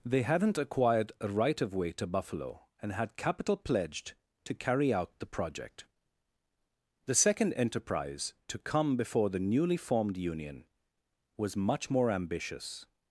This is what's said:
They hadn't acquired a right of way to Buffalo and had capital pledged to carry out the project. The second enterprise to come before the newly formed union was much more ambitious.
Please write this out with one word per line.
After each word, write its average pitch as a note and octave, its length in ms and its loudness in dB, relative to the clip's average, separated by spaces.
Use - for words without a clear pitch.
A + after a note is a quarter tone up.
They B2+ 200 2
hadn't F3 340 2
acquired A#2 540 2
a A2+ 60 -4
right A2 340 2
of G2+ 140 -2
way F2 180 0
to G2+ 140 -6
Buffalo F2 600 -4
and G#2 120 -6
had A2 220 -4
capital - 400 0
pledged F#2+ 580 -2
to - 80 -6
carry C3 380 0
out F2+ 280 -2
the - 60 -6
project. - 600 -6
The C3 100 0
second G#3 380 4
enterprise E2+ 800 -2
to - 100 -8
come D3+ 400 0
before A2 320 2
the F#2+ 100 -2
newly C#3 380 2
formed G#2+ 400 0
union D#2 480 -6
was G#2 180 -2
much G#2 340 0
more B2+ 200 4
ambitious. E2+ 760 -4